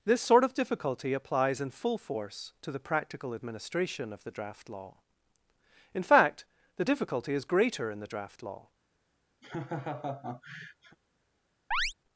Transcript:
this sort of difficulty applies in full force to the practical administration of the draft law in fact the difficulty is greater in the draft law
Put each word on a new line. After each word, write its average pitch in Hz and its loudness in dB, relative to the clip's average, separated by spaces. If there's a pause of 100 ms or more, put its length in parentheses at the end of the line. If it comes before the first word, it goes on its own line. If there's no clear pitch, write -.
this 233 4
sort 240 10
of 254 -2
difficulty 143 -2
applies 135 2
in 139 -4
full 240 -2
force - -8 (100)
to 123 -6
the 131 -6
practical 143 -4
administration 117 -6
of 101 -12
the 98 -10
draft 104 -10
law 95 -12 (960)
in 190 -4
fact 185 6 (320)
the 185 0
difficulty 147 0
is 135 -2
greater 180 2
in 104 -8
the 104 -10
draft 101 -8
law 104 -12 (3500)